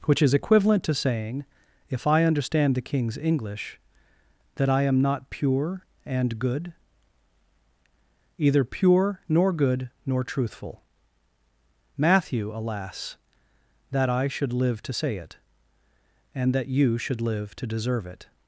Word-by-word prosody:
"Which 145 +1 +4
is 140 -3 +5
equivalent 210 +6 +5
to 155 - 0
saying, 125 +1 -2 0.4
if 130 +2 -4
I 155 +2 +5
understand 150 -2 +2
the 130 - -2
king's 120 -3 -3
English, 125 -11 -3 0.8
that 135 0 +1
I 135 +1 +3
am 135 -1 +3
not 140 0 0
pure 145 +7 -1 0.2
and 125 -4 -1
good?" 140 +8 -3 1.7
"Either 145 -2 +4
pure, 185 +8 +3
nor 180 +4 +4
good, 130 -5 0
nor 130 -1 -1
truthful, 125 -3 -6 1.2
Matthew! 150 - +2
Alas! 105 -4 -7 0.8
that 135 -1 +1
I 125 +2 +1
should 135 -2 -3
live 125 -3 0
to 130 - -6
say 130 -2 -2
it, 85 -3 -13 0.9
and 130 -1 0
that 135 0 -1
you 130 -3 +2
should 120 -2 -4
live 105 -5 -4
to 120 - -6
deserve 115 -2 -2
it." 90 - -15
130 Hz, 135 wpm, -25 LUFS, 120-150 Hz, 1.7 s, is